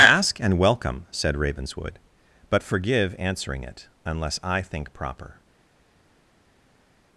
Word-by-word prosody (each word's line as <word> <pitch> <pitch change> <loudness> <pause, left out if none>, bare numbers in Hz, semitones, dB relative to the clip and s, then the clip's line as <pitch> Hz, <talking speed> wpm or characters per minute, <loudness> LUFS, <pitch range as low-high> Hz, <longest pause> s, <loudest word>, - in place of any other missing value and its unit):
"Ask 195 0 +10
and 100 -6 +3
welcome," 90 - +2
said 75 -1 0
Ravenswood, 70 -2 -5 0.5
"but - - +3
forgive 100 -1 +1
answering 90 -8 -4
it, 65 - -15 0.2
unless 80 -1 -3
I 90 +1 0
think 80 -6 -9
proper." - - -10
90 Hz, 110 wpm, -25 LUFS, 70-95 Hz, 0.5 s, Ask